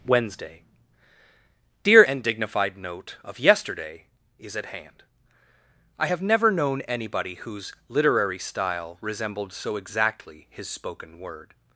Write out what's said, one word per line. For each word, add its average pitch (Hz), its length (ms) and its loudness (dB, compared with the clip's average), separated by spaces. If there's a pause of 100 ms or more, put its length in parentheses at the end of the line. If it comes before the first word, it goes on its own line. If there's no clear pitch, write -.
Wednesday. 104 580 0 (1200)
Dear 214 220 10
And 139 160 -2
dignified 107 560 -2
note 92 460 -10
of 101 160 -14
yesterday 85 680 0 (300)
is 104 200 -10
at 107 100 -6
hand. 76 360 -16 (960)
I 151 100 -2
have 170 180 -2
never 220 280 4
known 139 320 0
anybody 101 520 -4
whose 101 380 -10 (140)
literary 117 520 2
style 87 640 -4
resembled 104 520 -6
so 110 240 -6
exactly 98 720 -2
his - 200 -12
spoken 85 500 -12
word. 82 340 -14 (240)